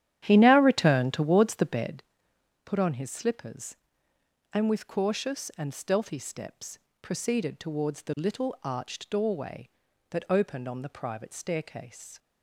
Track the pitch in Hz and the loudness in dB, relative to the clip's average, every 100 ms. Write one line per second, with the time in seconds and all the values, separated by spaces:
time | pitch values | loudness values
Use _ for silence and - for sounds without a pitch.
0 | _ _ - 208 240 269 269 - 160 135 | _ _ 6 8 10 10 8 6 4 4
1 | 127 - 151 185 220 - 170 120 - - | 2 0 4 4 4 0 -2 -2 -6 -10
2 | _ _ _ _ _ _ - 196 185 127 | _ _ _ _ _ _ -6 -2 -2 -2
3 | 139 - 226 226 - - - - _ _ | -8 -4 -4 -4 -12 -14 -16 -18 _ _
4 | _ _ _ _ _ 208 214 214 - - | _ _ _ _ _ -2 0 -2 -4 -2
5 | 196 214 262 277 - - 143 - - 196 | -2 -2 -6 -8 -12 -8 -8 -8 -2 0
6 | 220 143 - - 107 _ - - _ _ | 0 -10 -10 -12 -12 _ -18 -18 _ _
7 | - 180 - 240 160 131 165 151 151 147 | -8 -4 -2 -2 -2 -8 -8 -4 -4 -6
8 | - 147 185 - 262 - 143 127 - - | -8 -4 -4 -4 -6 -6 -6 -6 -8 -14
9 | - 208 220 175 123 - 131 _ _ _ | -4 -2 -2 -4 -8 -12 -16 _ _ _
10 | _ 170 - 190 202 131 127 123 139 - | _ -8 0 0 0 -4 -8 -8 -10 -8
11 | 127 110 120 - - 160 - - 120 - | -8 -8 -12 -12 -6 -6 -6 -14 -16 -20
12 | - - _ _ | -20 -20 _ _